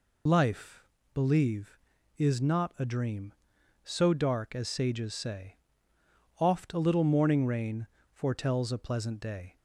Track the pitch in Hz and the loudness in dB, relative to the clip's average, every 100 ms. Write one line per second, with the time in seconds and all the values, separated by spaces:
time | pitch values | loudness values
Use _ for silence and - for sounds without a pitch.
0 | _ _ 151 170 127 101 - - _ _ | _ _ 2 4 4 -2 -12 -20 _ _
1 | _ - 135 156 131 104 101 _ _ _ | _ -2 2 4 2 -2 -10 _ _ _
2 | _ - 147 127 139 170 175 - 127 120 | _ 0 0 2 2 0 -2 -4 -4 -2
3 | 120 104 98 _ _ _ _ _ - - | -4 -6 -10 _ _ _ _ _ -14 2
4 | 175 156 139 120 107 123 117 - 127 117 | 2 4 0 -2 -4 -8 -6 -2 -2 -2
5 | 110 - 120 101 95 _ _ _ _ _ | -6 -8 -8 -10 -14 _ _ _ _ _
6 | _ _ _ _ 170 180 - 175 165 170 | _ _ _ _ 0 0 -4 0 2 4
7 | 160 147 156 147 127 120 113 110 110 _ | 4 4 4 4 2 -2 -4 -6 -10 _
8 | _ _ 139 123 139 127 117 120 - 120 | _ _ -4 -2 0 0 -2 -6 -4 -4
9 | 110 110 113 101 90 _ | -4 -8 -8 -10 -12 _